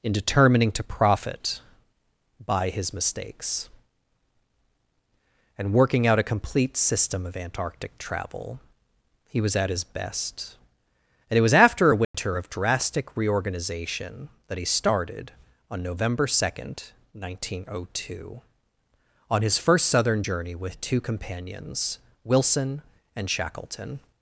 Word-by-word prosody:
In 115 - -3
determining 115 +2 +5
to - - -4
profit - - 0 0.8
by 95 -1 -1
his 90 0 -4
mistakes, - - -1 1.9
and 100 +1 -3
working 130 -1 +4
out 110 -1 +5
a 110 - 0
complete 130 +5 -2
system 95 -6 +4
of 90 +1 -10
Antarctic 90 +1 -9
travel, - - -9 0.7
he - - -3
was 105 -2 0
at 95 -1 0
his 90 -1 -2
best; - - -6 0.7
and 115 - +2
it - - +6
was 115 - +4
after 215 -8 +8
a 130 - +5
winter 100 -4 -2
of 90 - -8
drastic - - -1
reorganization 90 -6 -4 0.2
that 95 - -8
he 90 - -7
started - - 0 0.4
on 90 - -8
November 115 +10 -1
second, - - -1 0.2
nineteen 95 -1 -9
oh 90 +1 -10
two, - - -9 0.9
on 110 -2 +1
his 110 -2 +4
first 170 0 +5
southern 120 -7 +3
journey 90 -3 -5
with 90 +1 -10
two 125 - -1
companions, 90 -5 -5 0.3
Wilson 135 +3 +3 0.3
and 100 -4 -6
Shackleton. - - -6
105 Hz, 125 wpm, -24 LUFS, 90-120 Hz, 1.9 s, after